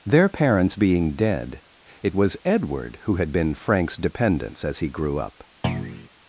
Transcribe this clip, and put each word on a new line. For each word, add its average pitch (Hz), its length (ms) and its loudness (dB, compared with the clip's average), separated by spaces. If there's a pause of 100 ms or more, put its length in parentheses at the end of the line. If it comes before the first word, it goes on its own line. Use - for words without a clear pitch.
Their 165 260 4
parents 104 480 2
being 87 360 2
dead, 69 480 -2 (420)
it 95 120 -2
was 95 320 2
Edward 71 600 -2
who 104 100 0
had 82 180 -2
been 80 220 2
Frank's 92 420 0
dependence 80 680 -2
as 73 180 -6
he 76 100 -2
grew 73 280 -4
up. - 320 -10 (800)